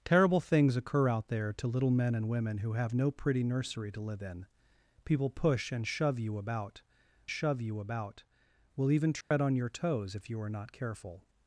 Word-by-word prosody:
Terrible 180 +1 +7
things 145 -5 +5
occur 135 +2 +2
out 110 -3 0
there 105 -2 -2
to 125 - -4
little 130 +2 +2
men 120 -1 +3
and 110 -1 -2
women 115 -2 -1
who 110 +2 -3
have 120 0 -1
no 135 +3 +3
pretty 135 -2 0
nursery 120 -4 -2
to 105 +1 -9
live 105 -2 -7
in. 95 -1 -11 0.6
People 140 -3 +2
push 140 -9 +1
and 115 -4 -3
shove 145 +1 +1
you 110 -2 -4
about 105 0 -6 0.5
shove 145 -6 0
you 110 -1 -5
about, 105 -1 -7 0.5
will 135 +1 +3
even 155 +1 +4
tread 150 0 0
on 135 -2 +3
your 120 -1 -1
toes 115 - -2
if 105 +1 -10
you 115 -1 -5
are 105 -1 -6
not 105 +2 -8
careful. 115 -5 -9
120 Hz, 200 wpm, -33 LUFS, 110-135 Hz, 0.6 s, Terrible